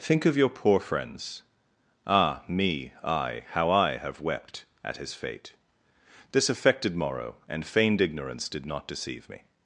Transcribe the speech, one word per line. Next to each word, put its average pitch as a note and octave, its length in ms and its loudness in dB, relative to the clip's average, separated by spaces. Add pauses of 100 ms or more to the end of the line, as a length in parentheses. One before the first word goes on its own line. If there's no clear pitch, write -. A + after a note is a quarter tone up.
Think D#3+ 240 0
of D#3 100 6
your C3+ 140 4
poor G2+ 300 4
friends. - 640 -6 (640)
Ah E2+ 400 2
me F2 440 0 (120)
I C2 480 -2
how E2+ 180 2
I F2 280 4
have C#2 220 -8
wept - 460 -6 (180)
at B1+ 140 -8
his C#2+ 160 -10
fate!" - 400 -12 (760)
This - 180 2
affected A#2 460 2
morrow C2 400 -4 (120)
and D#2+ 160 -6
feigned G#2+ 380 4
ignorance C#2+ 480 -2
did C#2+ 160 -8
not C#2+ 220 -6
deceive B1+ 420 -10
me. G1+ 140 -16 (220)